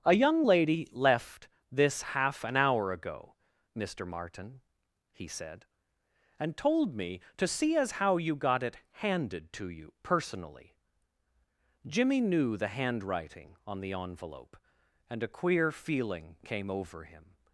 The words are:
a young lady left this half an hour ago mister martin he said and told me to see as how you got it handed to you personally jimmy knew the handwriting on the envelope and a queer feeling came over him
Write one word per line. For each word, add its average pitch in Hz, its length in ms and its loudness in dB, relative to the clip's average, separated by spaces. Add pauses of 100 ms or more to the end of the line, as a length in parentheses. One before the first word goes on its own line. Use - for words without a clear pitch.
a 175 120 8
young 302 280 6
lady 165 500 4
left 127 580 2 (200)
this 139 320 2 (140)
half 135 260 0
an 117 140 -4
hour 127 340 4
ago 87 460 -8 (380)
mister 101 320 -6
martin 90 560 -12 (500)
he 90 160 -12
said 80 380 -12 (760)
and 156 160 -4
told 294 380 2
me 92 260 -4 (160)
to 190 100 0
see 311 300 0
as 269 240 0
how 196 160 4
you 160 180 -2
got 127 300 0
it 117 140 -6 (140)
handed 113 600 -4
to 98 160 -8
you 80 240 -12 (100)
personally 90 760 -4 (1080)
jimmy 254 360 2
knew 156 340 2
the 101 120 -2
handwriting 95 920 -4 (100)
on 98 140 -8
the 95 100 -6
envelope 87 640 -10 (540)
and 117 120 -6
a 117 140 -6
queer 170 340 2
feeling 98 760 -4
came 101 260 -6
over 90 340 -6
him 82 320 -20 (180)